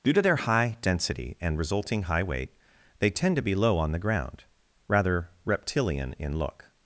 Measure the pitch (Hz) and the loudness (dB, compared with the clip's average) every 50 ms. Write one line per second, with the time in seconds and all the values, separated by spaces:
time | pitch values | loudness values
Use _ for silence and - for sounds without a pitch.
0 | - - 151 202 196 196 160 123 - 117 113 113 120 120 113 - - 95 92 87 | 2 4 4 4 4 4 2 2 2 2 2 2 2 0 -2 -2 0 0 0 0
1 | - - - 64 62 64 - _ 85 85 78 78 82 76 98 101 104 - 117 107 | 0 -4 -4 -6 -6 -10 -10 _ -2 -2 0 0 -2 -2 -2 -4 -2 -2 -4 -4
2 | 92 80 82 85 95 90 69 64 65 - _ _ _ _ _ _ _ _ _ _ | -2 -2 -2 -2 -2 -2 -4 -6 -6 -8 _ _ _ _ _ _ _ _ _ _
3 | 101 107 95 - 175 185 180 143 - 98 98 95 107 117 98 82 80 78 80 85 | 0 0 0 2 0 2 0 0 0 0 0 2 2 2 2 2 0 0 -2 -2
4 | 95 107 110 90 62 - - - - _ _ _ _ _ _ _ _ - 101 101 | -2 -2 -2 -2 -4 -6 -12 -16 -20 _ _ _ _ _ _ _ _ 2 2 2
5 | 95 92 90 87 87 - - _ _ 110 104 - - - - 151 127 95 71 69 | 4 4 0 0 -2 -6 -16 _ _ -2 -2 -2 -2 -4 -2 0 0 0 -2 -2
6 | 67 65 - - 76 73 73 80 78 - - - - - _ _ _ | -4 -6 -8 -6 -6 -4 -2 -2 -4 -4 -6 -12 -20 -20 _ _ _